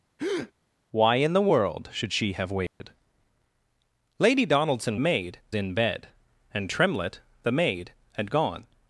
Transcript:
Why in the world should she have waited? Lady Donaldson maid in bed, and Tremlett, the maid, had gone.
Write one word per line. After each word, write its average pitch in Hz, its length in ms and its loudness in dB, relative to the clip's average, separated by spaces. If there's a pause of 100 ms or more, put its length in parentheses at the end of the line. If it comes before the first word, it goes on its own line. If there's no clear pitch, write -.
(920)
Why 110 240 6
in 147 160 2
the 185 100 4
world 135 520 2
should - 180 -6
she 101 220 -2
have 95 180 -4
waited? 95 400 -6 (1300)
Lady 254 260 4
Donaldson 139 540 0
maid 123 400 -2 (160)
in 98 180 -2
bed, 107 360 -2 (440)
and 101 160 -4
Tremlett, 131 520 -2 (220)
the 120 100 0
maid, 131 400 -2 (200)
had 104 160 -6
gone. 123 380 -2 (220)